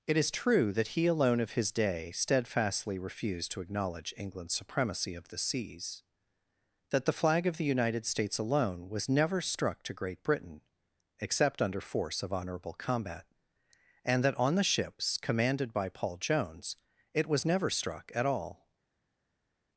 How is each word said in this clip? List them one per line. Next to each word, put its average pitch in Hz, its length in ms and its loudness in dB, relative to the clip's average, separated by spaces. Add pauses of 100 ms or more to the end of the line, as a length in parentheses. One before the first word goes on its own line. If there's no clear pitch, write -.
It 151 100 4
is 147 140 2
true 170 420 4
that 110 160 2
he 165 160 2
alone 139 340 4
of 113 120 0
his 110 200 0
day 87 400 0
steadfastly 113 880 0
refused 92 540 -4
to 101 100 -6
acknowledge 90 560 -4
England's 92 380 -6
supremacy - 580 -4
of 87 160 -12
the - 80 -12
seas; 87 680 -8 (840)
that 135 160 2
the 151 80 4
flag 165 340 2
of 170 120 0
the 156 80 0
United 117 400 2
States - 320 -2
alone 107 500 0
was 104 220 -4
never 160 320 2
struck - 400 -2
to - 120 -8
Great 92 280 -6
Britain 85 400 0 (560)
except - 420 2
under 95 220 2
force 87 400 -4
of 92 100 -4
honorable 90 400 -4
combat; 98 540 -4 (760)
and 127 220 2
that 139 120 4
on 131 180 4
the 196 100 2
ships - 540 -2
commanded 127 520 2
by 98 200 -2
Paul 87 260 -6
Jones 90 600 -2 (360)
it 156 140 0
was 151 180 0
never 175 240 2
struck - 460 -4
at 120 100 0
all! 101 460 -4 (1080)